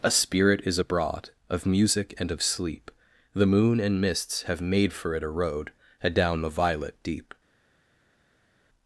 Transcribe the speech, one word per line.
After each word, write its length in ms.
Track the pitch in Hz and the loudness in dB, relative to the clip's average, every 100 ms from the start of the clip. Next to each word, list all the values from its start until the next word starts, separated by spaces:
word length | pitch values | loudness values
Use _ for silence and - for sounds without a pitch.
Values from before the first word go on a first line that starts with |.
A 60 | 95 | 2
spirit 520 | - - 92 98 101 | 0 2 4 4 2
is 140 | 95 90 | 0 -2
abroad 540 | 90 87 78 78 - _ _ | -2 -2 -2 -6 -12 _ _
Of 160 | 90 | -4
music 500 | 95 95 107 104 98 - | 0 4 4 2 -4 -6
and 120 | 90 | -6
of 100 | 82 | -2
sleep; 480 | - - 87 76 - _ _ _ _ | -4 -4 -6 -6 -16 _ _ _ _
The 120 | 95 98 | 2 4
moon 340 | 98 113 117 | 6 4 2
and 200 | 101 95 | 0 0
mists 420 | 95 85 - - | 0 -2 -6 -8
have 180 | - 85 | -6 -4
made 320 | 87 98 98 | 0 2 0
for 200 | - 87 | -2 -6
it 120 | 80 | -4
a 40 | 78 | -4
road 440 | 80 87 73 73 _ _ _ | -2 -2 -4 -8 _ _ _
Adown 360 | 107 87 87 82 | 0 2 2 0
the 80 | 80 | -2
violet 460 | 78 87 78 71 - | 0 0 0 -6 -10
deep. 320 | - 80 - - _ _ _ _ _ _ _ _ _ _ _ _ _ _ | -8 -8 -10 -20 _ _ _ _ _ _ _ _ _ _ _ _ _ _